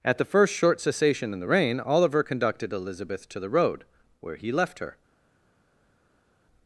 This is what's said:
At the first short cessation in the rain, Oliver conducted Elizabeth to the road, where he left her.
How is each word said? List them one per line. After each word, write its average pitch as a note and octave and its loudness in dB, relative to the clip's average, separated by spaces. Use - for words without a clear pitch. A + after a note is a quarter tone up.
At B2+ 2
the C3+ 0
first G3 4
short - 2
cessation C3+ 0
in F#2+ -6
the F2+ -6
rain, C3 2
Oliver D3 2
conducted A#2 -2
Elizabeth F#2+ -8
to G2+ -10
the F#2+ -6
road, A#2 0
where D#2 -10
he A2+ -6
left E3+ -2
her. - -10